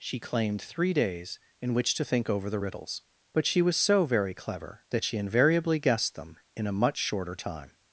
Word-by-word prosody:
She 130 - -4
claimed 110 -4 -2
three 175 +2 -1
days 90 - -1 0.2
in 125 -1 -2
which 125 +1 +3
to - - -1
think 125 -5 0
over 100 -2 -1
the 105 0 -2
riddles, 100 -1 -6 0.3
but 155 - +2
she 180 - +4
was 175 -1 +3
so 200 -3 +5
very 105 -9 +1
clever - - -10
that - - -1
she - - -1
invariably 155 +10 +3
guessed 120 -5 +2
them 80 0 -14 0.2
in 105 -2 -3
a 100 0 -3
much 125 +6 +3
shorter 90 -3 -2
time. - - -9
115 Hz, 205 wpm, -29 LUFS, 100-150 Hz, 0.3 s, so